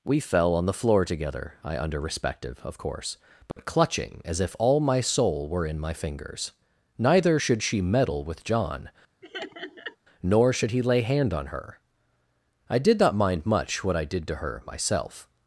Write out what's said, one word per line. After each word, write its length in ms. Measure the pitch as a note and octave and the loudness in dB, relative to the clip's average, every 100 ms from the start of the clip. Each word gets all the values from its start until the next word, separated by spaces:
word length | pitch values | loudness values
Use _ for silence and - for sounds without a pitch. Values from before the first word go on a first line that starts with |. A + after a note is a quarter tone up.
We 160 | - D3 | 0 0
fell 360 | - F2 F2 | 2 4 4
on 100 | E2+ | 4
the 80 | F#2 | 2
floor 320 | - A#2 G#2 | 0 4 4
together, 500 | F2 E2 D2 C2 C2+ - | 4 -2 -4 -6 -10 -12
I 140 | - D#2+ | -6 -4
under 220 | E2 D2+ | -2 -2
respective 600 | D#2 - C2+ - B1+ B1 | -4 -4 -4 -4 -10 -10
of 160 | - - | -12 -8
course, 400 | - - - - _ _ - | -8 -8 -10 -14 _ _ -16
but 180 | - - | -12 -2
clutching 560 | E3 D#3+ - - - | 2 2 0 -8 -10
as 160 | - E2+ | -6 -2
if 160 | F2+ - | -2 0
all 200 | A#2 D3 | 2 2
my 220 | D3 B2+ | 2 0
soul 480 | B2 - A#2 D2 D2 | 0 2 2 0 -4
were 180 | F2 D#2 | -2 -2
in 120 | D#2 | -4
my 140 | D#2 | -6
fingers. 600 | E2 D#2 D2 - - - _ _ _ _ - | -4 -6 -8 -12 -10 -12 _ _ _ _ 0
Neither 420 | A#2+ F#3 F3 D#3 | 4 6 4 2
should 260 | - A2+ | 2 0
she 180 | - G#2+ | 2 0
meddle 440 | F2+ A#2+ C3+ D2 | 2 2 2 -2
with 200 | D2 E2 | -6 -8
John, 460 | - A2+ F2+ C#2+ - _ _ _ - F#4+ - F4 - - - - _ _ | -2 0 0 -6 -10 _ _ _ -14 -12 -12 -12 -16 -14 -16 -18 _ _
nor 300 | F2+ G#2+ B2+ | 2 4 4
should 200 | B2+ A#2 | 2 0
he 100 | B2 | 0
lay 200 | A#2+ B2 | 2 2
hand 320 | A#2 C#3+ B2 | 2 0 0
on 140 | D#2+ C#2+ | -2 -6
her! 320 | C2+ - - _ _ _ _ _ _ _ _ _ | -10 -12 -20 _ _ _ _ _ _ _ _ _
I 80 | B2 | 2
did 220 | D#3+ A3 | 4 6
not 160 | F3 G2+ | 4 4
mind 300 | G2 F2+ G#2+ | 2 2 2
much 380 | G2+ C#2 - | 0 0 -4
what 120 | G2 E2+ | 0 0
I 80 | |
did 240 | D2+ F#2 D#2+ | -2 -4 -4
to 80 | D#2 | -6
her 260 | D2+ G#1+ - | -6 -8 -12
myself. 600 | - - F#2+ - - - _ | -8 -2 -2 -2 -14 -20 _